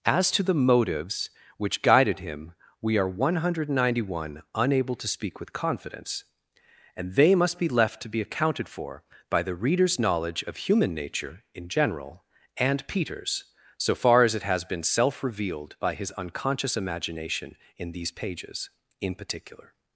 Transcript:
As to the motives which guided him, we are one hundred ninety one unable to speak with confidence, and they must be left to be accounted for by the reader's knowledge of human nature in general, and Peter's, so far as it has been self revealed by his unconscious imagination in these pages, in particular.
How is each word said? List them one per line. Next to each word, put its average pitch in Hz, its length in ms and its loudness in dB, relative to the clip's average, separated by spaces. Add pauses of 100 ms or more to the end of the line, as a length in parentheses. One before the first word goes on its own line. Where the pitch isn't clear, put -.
As 151 260 2
to - 120 0
the 180 120 2
motives 117 720 2 (280)
which - 260 -2
guided 120 360 6
him, 80 340 -10 (280)
we 110 160 2
are 95 100 2
one 113 280 0
hundred 160 340 -2
ninety 120 480 0
one 76 240 -6 (140)
unable 127 400 2
to - 120 -10
speak - 320 -6
with - 140 -10
confidence, - 720 -6 (720)
and 92 180 -6
they 156 220 8
must 175 240 2
be 170 100 0
left 117 320 2
to 113 80 -10
be 113 100 -2
accounted 147 480 -2
for 71 360 -10 (260)
by 87 140 2
the 90 100 -4
reader's 170 460 2
knowledge 85 440 0
of - 140 -8
human 175 380 2
nature 73 480 -8 (100)
in 87 160 -12
general, 87 540 -2 (340)
and 135 300 -2
Peter's, - 560 -4 (340)
so - 160 0
far 123 300 6
as 110 100 4
it 107 80 -2
has 92 220 0
been 85 180 -4
self 123 420 0
revealed 95 560 -6
by 87 140 -2
his 87 200 -6
unconscious 127 640 -4
imagination 82 800 -6 (220)
in 87 140 -6
these 85 200 -6
pages, - 600 -10 (300)
in 95 120 -2
particular. - 640 -12 (200)